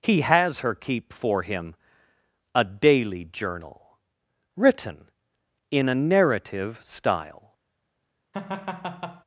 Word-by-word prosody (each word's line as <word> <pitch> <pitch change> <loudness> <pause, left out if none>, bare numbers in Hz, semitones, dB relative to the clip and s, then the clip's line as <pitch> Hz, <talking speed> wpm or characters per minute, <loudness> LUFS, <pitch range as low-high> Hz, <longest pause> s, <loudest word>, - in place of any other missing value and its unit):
He 205 -9 +3
has 165 0 +4
her 120 -2 -1
keep 120 +1 -6
for 100 -3 -1
him 90 -4 -7 0.8
a 120 - +6
daily 100 -3 +3
journal 90 -3 -10 0.6
written - - +2 0.6
in 140 -2 +2
a 130 - +1
narrative 130 - +1
style. - - -4
115 Hz, 90 wpm, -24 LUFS, 95-145 Hz, 0.8 s, a